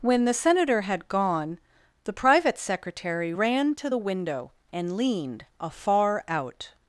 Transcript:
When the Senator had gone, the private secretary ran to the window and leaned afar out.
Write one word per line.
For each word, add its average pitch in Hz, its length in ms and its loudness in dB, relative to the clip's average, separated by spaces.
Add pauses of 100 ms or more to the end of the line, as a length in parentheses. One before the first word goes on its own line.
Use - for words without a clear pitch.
When 240 240 4
the 240 80 2
Senator 320 480 2
had 185 260 -4
gone, 170 520 -2 (460)
the 208 80 -6
private 277 460 4
secretary 170 760 -6
ran 254 440 0
to 285 140 -6
the 262 100 0
window 185 540 -4 (220)
and 175 240 -4
leaned 170 480 -2 (160)
afar 208 680 0
out. 143 480 -6 (140)